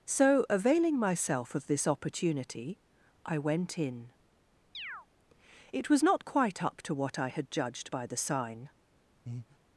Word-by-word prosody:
So 275 -3 +6
availing 285 - +4
myself 175 - 0
of 145 - -4
this 145 0 +1
opportunity, 150 - -3 0.5
I 165 - -2
went 155 +5 -1
in. 125 -5 -5 1.6
It - - -4
was 295 0 +6
not 365 -1 +5
quite 255 - +1
up - - -3
to 160 - -4
what 140 -1 -4
I 130 -1 -1
had 135 +1 -7
judged 120 +4 -4
by 130 -4 -5
the 125 - -9
sign. 120 +1 -3
155 Hz, 135 wpm, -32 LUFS, 130-215 Hz, 1.6 s, So